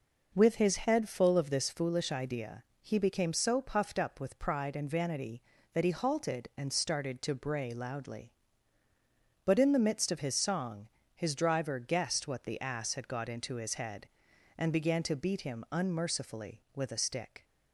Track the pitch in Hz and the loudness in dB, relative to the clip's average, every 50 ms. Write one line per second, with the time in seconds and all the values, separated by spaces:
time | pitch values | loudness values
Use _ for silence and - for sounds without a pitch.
0 | _ _ _ _ _ _ _ 180 214 233 220 - 220 202 185 - - 226 226 233 | _ _ _ _ _ _ _ 6 6 6 8 6 4 4 4 2 2 4 4 4
1 | 220 - - - 190 180 180 180 151 143 139 135 - - - - 170 170 170 175 | 2 0 2 4 6 6 6 4 2 2 0 0 0 -2 -2 -2 -2 0 0 0
2 | 165 - 151 131 131 131 127 120 107 - - 113 - _ _ _ _ - 220 208 | 0 -2 -4 -4 -4 -4 -4 -6 -6 -8 -12 -14 -18 _ _ _ _ 0 0 2
3 | 190 190 - - 180 165 165 - - 233 240 269 262 - - 208 202 - - 196 | 2 2 2 2 0 0 0 0 2 2 2 0 -2 0 0 0 0 2 0 -2
4 | 165 - _ - 135 127 - _ - - 156 143 139 143 139 147 143 143 147 165 | -2 -2 _ -8 -8 -8 -8 _ -2 -2 -2 0 -2 -4 -4 -4 -4 -2 0 0
5 | 170 170 165 139 131 113 117 120 _ _ _ _ _ _ _ 165 170 180 170 - | 0 0 -2 -4 -6 -8 -10 -12 _ _ _ _ _ _ _ 2 2 2 2 2
6 | - 254 294 311 - 156 127 123 117 - _ - 143 139 - - - - 165 147 | 0 0 0 0 -2 -4 -4 -4 -8 -12 _ -6 -6 -2 -2 -2 0 0 -2 -2
7 | 135 135 127 127 - - 143 123 - 143 151 147 135 120 117 120 123 123 135 147 | -2 -4 -6 -4 -2 -4 -4 -2 -2 -2 -2 -2 -2 -4 -6 -6 -6 -6 -6 -8
8 | 127 113 110 110 117 117 _ _ _ _ _ _ _ _ _ _ _ _ _ _ | -8 -8 -10 -12 -12 -16 _ _ _ _ _ _ _ _ _ _ _ _ _ _
9 | _ _ _ _ _ _ _ _ _ - 196 220 269 285 285 269 220 208 214 - | _ _ _ _ _ _ _ _ _ 4 6 6 8 6 6 6 4 4 2 0
10 | - - 170 - 151 135 - - - - 196 165 131 117 107 101 104 - _ _ | -2 -2 -2 -2 -2 -2 0 0 0 0 0 -2 -2 -6 -8 -12 -14 -18 _ _
11 | _ _ _ - 175 160 143 - 165 165 160 160 160 151 139 127 120 - 165 180 | _ _ _ -4 -2 -2 0 2 2 2 2 2 2 0 -2 -4 0 0 0 0
12 | 170 - - - - - 131 120 - - 117 - 127 131 123 117 113 - - 135 | 2 0 -2 -2 -2 -4 -6 -4 -4 -6 -6 -4 -4 -4 -4 -4 -4 -4 -4 -6
13 | 120 - 131 117 113 120 117 117 - - 127 117 113 107 - - 123 110 101 101 | -6 -6 -6 -4 -4 -4 -6 -6 -6 -6 -6 -4 -4 -4 -4 -4 -4 -8 -8 -10
14 | - _ _ _ _ _ _ _ _ _ _ - - 165 151 160 151 165 165 170 | -14 _ _ _ _ _ _ _ _ _ _ -2 0 2 2 2 2 2 2 2
15 | 160 - 156 131 - 185 196 185 - 147 120 113 107 _ 143 165 185 190 170 160 | 0 -2 -2 -2 0 -2 -2 -2 -4 -6 -6 -6 -8 _ -2 0 0 0 0 -2
16 | 170 160 - - 131 - - 110 107 98 110 - _ _ _ 139 135 - 117 110 | -2 -2 -2 -4 -4 -8 -8 -10 -10 -10 -12 -16 _ _ _ -4 -4 -4 -2 -4
17 | - - - 123 107 - _ - _ _ _ _ _ _ | -4 -2 -4 -6 -8 -10 _ -20 _ _ _ _ _ _